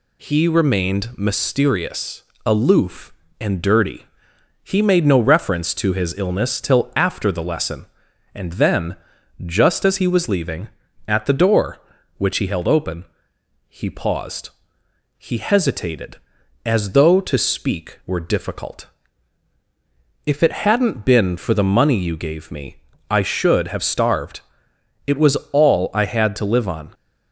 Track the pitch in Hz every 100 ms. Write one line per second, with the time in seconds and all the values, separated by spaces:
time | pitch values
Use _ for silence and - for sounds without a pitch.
0 | _ _ - 147 165 160 151 101 92 98
1 | 113 120 104 - - - 143 101 82 -
2 | - - _ _ - 107 135 196 90 -
3 | - - _ _ 107 92 95 110 90 60
4 | _ _ _ _ _ _ - 190 214 180
5 | 147 131 113 165 - 87 85 - 98 92
6 | 87 82 92 90 - - - 127 - 135
7 | 175 - 104 85 85 82 - 73 - _
8 | _ _ _ 104 90 90 156 131 85 -
9 | _ _ _ - 87 85 143 - 196 185
10 | 180 175 165 92 82 82 104 _ _ _
11 | - 107 - 139 185 196 73 - _ _
12 | _ _ 98 - 92 95 87 151 82 82
13 | - _ _ _ _ _ _ - 98 -
14 | 107 82 - - - _ _ _ _ _
15 | _ _ - 117 - 202 151 - 92 76
16 | - - _ _ _ _ 117 113 101 120
17 | 156 185 190 - - - 139 85 - -
18 | - 90 82 101 - - - - - _
19 | _ _ _ _ _ _ _ _ _ _
20 | _ _ - 143 160 - 202 240 240 107
21 | 131 123 95 87 - 104 98 104 151 113
22 | 87 80 80 80 - 76 69 - _ _
23 | _ 104 101 - 180 110 85 101 - -
24 | 117 85 71 - _ _ _ _ _ _
25 | - 139 151 131 - 143 151 92 92 104
26 | 101 117 107 104 101 120 101 80 76 -
27 | _ _ _